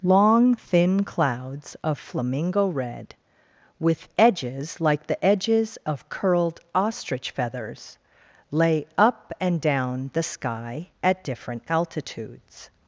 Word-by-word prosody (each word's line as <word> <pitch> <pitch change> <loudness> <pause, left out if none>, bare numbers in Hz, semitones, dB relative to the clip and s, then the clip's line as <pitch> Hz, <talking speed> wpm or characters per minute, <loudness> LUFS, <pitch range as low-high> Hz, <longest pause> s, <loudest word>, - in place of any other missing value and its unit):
Long 215 +7 +6
thin 185 -1 +2
clouds 140 -6 -3
of 155 -3 -1
flamingo 160 +11 -1
red, 130 -10 -5 0.7
with 165 0 +1
edges 155 - +2
like 150 -2 +1
the - - -3
edges 220 +3 +3
of 150 -3 -5
curled 175 -3 0
ostrich 185 - -1
feathers, 125 -3 -6 0.6
lay 160 -1 +2
up 215 0 +3
and 180 -2 +1
down 135 -3 -1
the 165 - 0
sky 120 +2 -6 0.2
at 185 0 +2
different 120 -3 -7
altitudes. 160 -8 -5
165 Hz, 110 wpm, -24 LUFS, 130-185 Hz, 0.7 s, Long